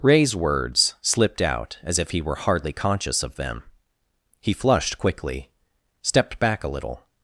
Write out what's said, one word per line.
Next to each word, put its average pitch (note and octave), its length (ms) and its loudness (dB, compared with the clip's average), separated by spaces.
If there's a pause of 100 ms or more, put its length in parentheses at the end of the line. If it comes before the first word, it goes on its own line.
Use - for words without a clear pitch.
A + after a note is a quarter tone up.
Ray's C#3 340 6
words C#2+ 640 0
slipped - 440 0
out B1 400 -4
as F2 160 0
if E2 100 -2
he E2+ 140 -2
were D2 240 -4
hardly E2 260 0
conscious F#2+ 480 -2
of C2+ 140 -8
them. A#1+ 260 -8 (800)
He G#2 140 -2
flushed - 440 0
quickly, C2+ 520 -4 (520)
stepped - 380 0
back A2 240 0
a D2 60 -4
little. B1 340 -8 (200)